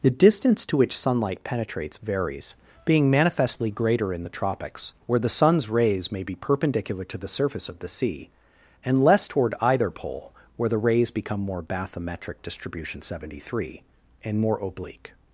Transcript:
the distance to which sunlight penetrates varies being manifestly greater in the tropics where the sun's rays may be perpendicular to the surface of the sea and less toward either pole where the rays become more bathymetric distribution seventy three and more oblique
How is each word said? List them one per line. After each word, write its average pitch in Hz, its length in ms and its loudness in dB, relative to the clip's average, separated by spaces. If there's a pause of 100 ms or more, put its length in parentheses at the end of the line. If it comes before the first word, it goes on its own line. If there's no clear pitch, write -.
the 135 100 6
distance 202 540 6
to - 120 -2
which 127 200 4
sunlight 113 460 -2
penetrates 104 540 -6
varies 92 580 -4 (300)
being 151 260 4
manifestly 135 580 2
greater 110 420 0
in 87 120 -6
the 87 80 -8
tropics - 640 -6 (120)
where 120 140 2
the 117 80 0
sun's 156 400 4
rays 107 420 2
may 95 140 -6
be 92 120 -6
perpendicular 113 680 -2
to - 140 -10
the 98 100 -8
surface - 400 -2
of 87 120 -12
the 87 80 -8
sea 80 420 -2 (520)
and 131 220 2
less 180 240 6
toward 123 320 0
either 120 300 2
pole - 420 -10 (240)
where 117 140 -2
the 113 80 0
rays 117 320 2
become 104 320 -4
more 95 200 -6
bathymetric 87 800 -8
distribution - 600 -8
seventy 78 460 -10
three - 340 -6 (420)
and 107 160 -2
more 110 200 2
oblique - 520 -10 (220)